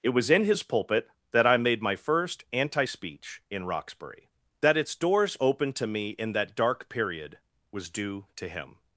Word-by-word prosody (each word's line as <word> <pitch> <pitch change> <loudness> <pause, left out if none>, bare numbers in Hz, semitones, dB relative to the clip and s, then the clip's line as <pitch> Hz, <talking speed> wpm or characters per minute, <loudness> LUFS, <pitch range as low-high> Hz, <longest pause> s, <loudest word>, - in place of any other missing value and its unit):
It - - +2
was 125 +2 +2
in 210 +6 +7
his 205 -2 +2
pulpit - - -1 0.2
that 115 +1 +6
I 125 +1 +8
made 120 -2 +2
my 100 -3 0
first 165 - -1
anti 140 +2 +1
speech 85 -10 -11
in 95 -3 -7
Roxbury. 90 - -9 0.3
That 155 +1 +6
its 155 - -1
doors 200 +4 +2
opened 135 +1 +1
to - - -2
me 105 -1 -4
in 110 0 -6
that 105 -1 -2
dark - - 0
period - - -5 0.3
was 95 -5 -9
due 100 +1 -6
to - - -8
him. - - -11
120 Hz, 185 wpm, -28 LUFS, 105-150 Hz, 0.3 s, I